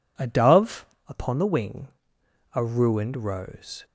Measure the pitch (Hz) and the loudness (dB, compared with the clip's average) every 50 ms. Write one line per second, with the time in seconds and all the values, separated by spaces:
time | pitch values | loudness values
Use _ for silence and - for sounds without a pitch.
0 | _ _ _ - 131 120 - 123 117 127 160 190 220 233 - - - _ _ _ | _ _ _ -8 -8 -2 0 4 6 8 8 6 6 2 -10 -18 -18 _ _ _
1 | _ - - - - - 123 139 185 214 175 131 104 - - - 135 - _ _ | _ -18 -14 -8 -6 -4 -2 -2 -2 0 0 -2 -2 -4 -10 -14 -16 -16 _ _
2 | _ _ _ _ _ _ _ _ _ _ - 131 120 113 117 120 120 117 110 107 | _ _ _ _ _ _ _ _ _ _ -6 -4 -4 -2 0 2 2 2 2 0
3 | 104 117 135 131 107 101 95 92 92 - - - - - - - - _ | -2 -4 -6 -6 -6 -6 -6 -6 -8 -12 -16 -18 -16 -16 -16 -16 -16 _